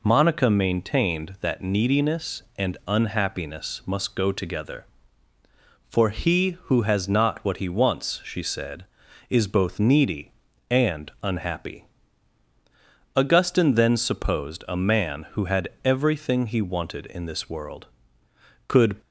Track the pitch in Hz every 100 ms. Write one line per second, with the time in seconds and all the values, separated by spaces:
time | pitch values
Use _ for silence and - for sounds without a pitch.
0 | 107 120 165 147 123 101 95 90 - 139
1 | 98 80 80 95 85 78 92 98 123 139
2 | 147 160 - - - - 95 87 - 107
3 | 113 107 98 - 78 76 - - - 95
4 | - - 95 95 87 82 76 62 - _
5 | _ _ _ _ _ _ _ _ _ -
6 | 110 101 170 175 185 165 - 127 107 104
7 | 90 101 110 - 101 92 92 92 127 87
8 | - - - 92 82 - 71 71 - _
9 | _ - _ 123 104 101 90 - 110 147
10 | 120 73 - _ _ _ _ 123 113 78
11 | 76 _ 101 90 87 80 78 - _ _
12 | _ _ _ _ _ _ _ _ _ _
13 | _ - 135 170 190 - 165 113 117 117
14 | - 104 - 82 73 80 - 90 95 110
15 | 85 73 80 - 92 95 90 _ 131 131
16 | 151 156 - 127 117 113 92 87 85 71
17 | - 87 85 78 - 80 73 71 - _
18 | _ _ _ _ _ _ - 131 113 101
19 | _